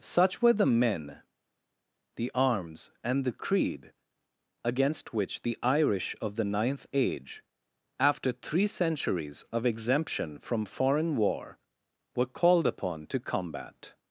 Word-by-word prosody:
Such 185 +5 +3
were 235 0 +7
the 205 -2 +3
men, 100 -12 +1 0.9
the 120 +2 -3
arms, 110 -12 0
and 130 +3 0
the 125 - +1
creed, - - -1 0.7
against 135 +5 0
which 105 -4 -2
the 120 -1 -2
Irish 130 - +2
of 105 -2 -4
the 110 -2 0
ninth 110 +7 -1
age, 70 - -1 0.6
after 140 -2 +3
three 155 +10 0
centuries 145 - -1
of 115 +1 -1
exemption 115 - 0
from 115 -3 -2
foreign 140 - +1
war, 105 -2 -1 0.6
were 125 +1 0
called 175 -1 +5
upon 80 -5 -2
to - - -2
combat. 90 -3 -6
120 Hz, 130 wpm, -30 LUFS, 100-145 Hz, 0.9 s, were